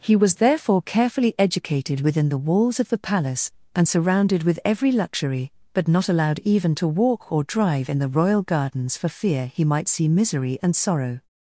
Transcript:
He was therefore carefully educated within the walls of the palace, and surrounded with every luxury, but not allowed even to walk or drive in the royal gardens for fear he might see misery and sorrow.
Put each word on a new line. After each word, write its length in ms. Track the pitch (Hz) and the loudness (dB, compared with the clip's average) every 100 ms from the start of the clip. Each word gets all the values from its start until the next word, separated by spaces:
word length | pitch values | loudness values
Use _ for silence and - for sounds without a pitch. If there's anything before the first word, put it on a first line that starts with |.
He 120 | - | 4
was 200 | 214 202 | 4 4
therefore 460 | - 233 311 - 190 | 4 2 2 0 0
carefully 540 | - 214 240 - 233 - | 0 0 0 0 -2 2
educated 640 | 196 180 - 143 131 135 | 0 0 -2 -4 -2 -2
within 280 | 147 151 147 | 0 0 0
the 140 | 139 | 0
walls 360 | 147 185 240 240 | 0 2 0 -2
of 100 | 247 | -2
the 80 | 220 | -4
palace, 540 | - 196 135 127 - - - | -2 -2 -2 -4 -8 -12 -8
and 120 | - 170 | 0 2
surrounded 580 | 175 170 190 202 185 | 2 2 2 2 2
with 140 | 165 165 | 0 0
every 280 | 208 214 269 | -2 0 0
luxury, 600 | 247 175 - 143 131 131 - - | 0 -2 -4 -4 -4 -6 -12 -6
but 160 | - 165 | -2 2
not 180 | 175 185 | 2 2
allowed 320 | 170 151 151 208 | 0 0 0 0
even 280 | 208 175 147 | 2 2 0
to 120 | 165 | -2
walk 420 | 156 247 233 - | 0 0 0 -2
or 140 | 156 | -4
drive 460 | 147 220 196 143 131 | -2 0 0 0 -2
in 80 | 143 | -2
the 100 | 139 | 0
royal 340 | 139 180 208 | 0 2 0
gardens 540 | 190 165 135 131 127 - | 0 -2 -2 -4 -6 -4
for 140 | 170 | -6
fear 420 | - 208 139 127 | -4 -2 -2 -4
he 140 | - 156 | -2 0
might 240 | 147 - | 0 -2
see 180 | - 156 | -2 2
misery 500 | 170 220 143 127 131 | 2 0 -2 -4 -2
and 120 | 180 | -2
sorrow. 460 | 165 - 160 127 123 _ _ | -2 -2 -2 -2 -6 _ _